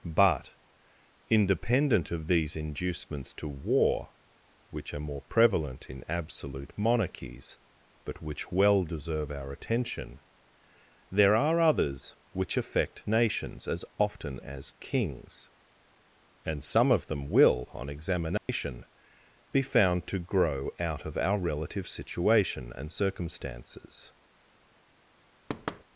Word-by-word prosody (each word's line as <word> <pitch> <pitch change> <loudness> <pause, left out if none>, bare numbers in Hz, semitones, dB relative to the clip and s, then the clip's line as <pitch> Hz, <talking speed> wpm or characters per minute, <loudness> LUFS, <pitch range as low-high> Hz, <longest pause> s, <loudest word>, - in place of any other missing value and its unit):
But, 85 -2 +3 0.7
independent 110 - +3
of 80 -2 -3
these 80 -4 +2
inducements 75 -2 -4
to 75 - -6
war, 70 -2 +1 0.6
which - - -7
are - - -4
more 75 -2 -5
prevalent 80 - +2
in 65 -1 -9
absolute 70 -4 -4
monarchies, 100 - -1 0.5
but - - -8
which 75 +2 -6
well 100 +1 +5
deserve 80 -2 -3
our 70 -1 -6
attention, 115 - -3 0.9
there 100 +1 +6
are 155 +8 +3
others 75 - +2 0.2
which 95 -2 -2
affect - - -1
nations 110 +1 +1
as - - -1
often 65 -3 -1
as 70 -1 -8
kings; - - -3 0.9
and 75 -3 -3
some 120 - +4
of 115 - +4
them 70 -2 -5
will 60 0 +6
on 65 +3 -7
examination 80 -5 -2 0.7
be 135 - +4
found 90 -9 +3
to 95 - -1
grow 85 -6 0
out 80 -4 -3
of 75 - -6
our 100 +2 +2
relative 90 +2 -3
situation 90 - +1
and 75 +4 -7
circumstances. 85 -11 -4
85 Hz, 110 wpm, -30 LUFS, 70-100 Hz, 0.9 s, there